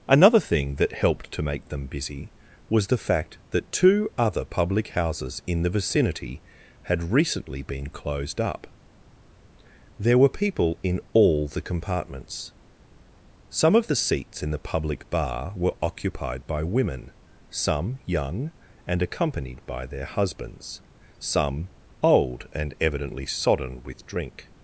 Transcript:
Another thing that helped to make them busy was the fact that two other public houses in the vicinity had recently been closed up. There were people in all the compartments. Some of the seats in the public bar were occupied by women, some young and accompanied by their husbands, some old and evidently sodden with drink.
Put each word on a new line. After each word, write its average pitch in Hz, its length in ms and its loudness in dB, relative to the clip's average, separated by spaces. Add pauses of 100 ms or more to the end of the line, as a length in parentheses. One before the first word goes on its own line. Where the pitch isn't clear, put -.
Another 190 320 8
thing 71 360 0
that 80 180 2
helped - 380 0
to - 100 -4
make 73 240 -4
them 69 220 -6
busy 71 460 -8 (360)
was 107 180 2
the 123 100 2
fact - 420 0 (120)
that - 200 -2
two 202 460 6
other 104 280 0
public 95 440 0
houses 78 560 -2
in 85 160 0
the 87 80 2
vicinity 95 720 -2 (420)
had 85 280 -2
recently 98 500 0
been 69 280 -6
closed 73 520 -4
up. 104 260 -4 (1300)
There 117 180 4
were 135 120 8
people 95 520 0
in 87 180 0 (140)
all 80 340 6
the 80 140 -6
compartments. - 920 -6 (960)
Some 165 260 4
of 226 120 4
the 147 80 0
seats - 460 -4
in 76 100 -2
the 76 140 -4
public 78 440 -4
bar 71 460 -2
were 87 260 0
occupied 71 680 -4
by 78 160 -2
women, 85 480 -2 (380)
some 95 560 -2
young 87 460 -2 (340)
and 90 160 0
accompanied 73 640 -4
by 64 200 -6
their 67 200 -8
husbands, - 760 -4 (360)
some 76 520 -2 (320)
old 78 520 4
and 76 260 -4
evidently 69 460 -2
sodden 65 580 0
with 67 220 -14
drink. - 460 -8 (120)